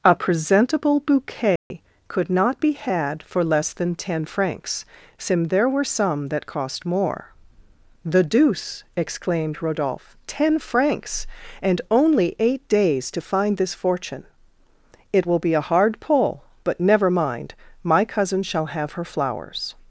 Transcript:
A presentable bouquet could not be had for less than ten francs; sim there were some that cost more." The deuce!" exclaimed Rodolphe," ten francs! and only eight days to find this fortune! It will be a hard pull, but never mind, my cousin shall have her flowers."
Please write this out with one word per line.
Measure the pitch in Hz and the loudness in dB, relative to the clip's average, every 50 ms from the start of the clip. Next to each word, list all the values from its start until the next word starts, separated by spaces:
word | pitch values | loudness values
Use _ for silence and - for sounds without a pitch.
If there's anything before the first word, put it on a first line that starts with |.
| - | 6
A | 190 175 | 6 4
presentable | - - - 175 165 156 - 196 202 240 - - 302 - 294 294 294 | 4 2 -2 -2 -2 2 2 4 4 4 2 0 0 0 2 0 2
bouquet | 285 - 285 269 - - - - - 214 180 - _ _ - - _ _ _ _ _ | 2 2 2 2 0 -4 -10 -2 0 0 0 0 _ _ -18 -18 _ _ _ _ _
could | _ - 190 170 | _ -4 -4 -2
not | 170 185 180 190 240 269 _ | 0 2 2 2 0 0 _
be | - 302 | 0 0
had | 285 - - 254 190 170 147 143 151 156 | 0 -2 -4 -4 -2 -2 -2 -4 -6 -8
for | - _ - 185 170 | -12 _ -2 -2 0
less | 160 156 151 156 - | 2 2 0 0 -2
than | - - 180 175 170 | -6 -4 -4 -4 -4
ten | - - - 170 160 156 | -6 -6 -6 -4 -4 -6
francs; | - - - 196 180 110 - - - - - - _ - - - - _ _ | -4 -2 -2 -2 -2 -2 -6 -8 -10 -10 -10 -10 _ -20 -20 -20 -20 _ _
sim | - - 185 170 165 160 | -4 -2 0 0 0 0
there | 185 190 226 262 | 0 2 2 2
were | 262 277 277 | 0 -2 -2
some | - - - 208 185 151 147 143 135 | -2 -2 0 0 0 0 -2 -4 -4
that | 151 147 - | -4 -6 -6
cost | - - 156 160 165 - - - | -6 -6 -6 -6 -6 -8 -8 -6
more." | 175 175 196 196 156 - - - - _ - - - _ - - _ _ _ _ _ _ _ _ | -4 -2 0 -2 -2 -4 -6 -12 -18 _ -20 -20 -20 _ -20 -20 _ _ _ _ _ _ _ _
The | 170 156 185 180 | 2 2 2 2
deuce!" | 147 214 240 311 277 185 - - - - - - _ _ | 4 4 4 4 4 2 -2 -6 -14 -16 -16 -18 _ _
exclaimed | 180 165 - - - - - 170 165 156 156 151 - | -4 -4 -4 -6 -6 -4 -2 -2 0 -2 -4 -6 -4
Rodolphe," | 170 160 156 160 147 135 127 - - - - - _ | -4 -4 -2 -2 -2 -2 -4 -6 -12 -20 -20 -20 _
ten | - - - 294 311 311 | -14 -4 0 0 2 2
francs! | 311 - - - 240 277 302 - - - - - - - - - - - - - - | 0 -2 -2 0 2 2 2 0 -2 -6 -10 -10 -8 -8 -10 -12 -14 -18 -18 -14 -4
and | - 196 180 180 - _ | 0 0 0 0 0 _
only | 214 247 302 320 311 240 175 170 - - | 2 4 4 4 4 4 2 0 0 0
eight | 220 233 269 262 _ | 0 0 0 -2 _
days | _ 214 208 208 175 143 131 123 - | _ 2 4 4 4 2 0 -2 -4
to | - 170 | -8 -8
find | - - - 190 202 208 208 | -4 -2 0 0 2 0 0
this | 190 185 180 - | 0 -2 -4 -4
fortune! | - - 180 180 175 - - - 131 - - _ _ _ _ _ _ _ _ _ _ _ _ - _ _ _ - | -2 -2 -2 -2 -2 -4 -10 -12 -12 -14 -18 _ _ _ _ _ _ _ _ _ _ _ _ -20 _ _ _ 0
It | 190 175 | 0 2
will | 175 175 | 2 0
be | 165 - 170 160 | 2 2 2 2
a | 151 | 0
hard | 135 - 170 175 202 226 220 - | 0 2 2 4 4 4 0 -4
pull, | - - 302 277 214 127 - 139 - - _ _ _ | 0 2 2 4 4 2 -2 -6 -16 -20 _ _ _
but | 180 - - | -4 -2 2
never | 175 190 214 202 208 180 | 4 4 4 4 4 2
mind, | 180 180 160 139 120 123 139 139 - - - - - - - | 2 2 0 -2 -4 -6 -10 -14 -16 -20 -20 -20 -20 -10 0
my | 170 160 175 220 | 2 2 2 2
cousin | - - 214 196 180 196 190 | 0 0 -2 -2 0 -2 -4
shall | 190 - - 165 156 | -4 -2 -4 -4 -4
have | 143 - 160 151 151 - | -4 -4 -6 -6 -6 -6
her | 180 170 | -10 -10
flowers." | - - 160 139 131 110 92 - - - - - - - - - - | -6 -2 -2 -2 -2 -2 -6 -10 -10 -12 -10 -10 -12 -14 -18 -20 -20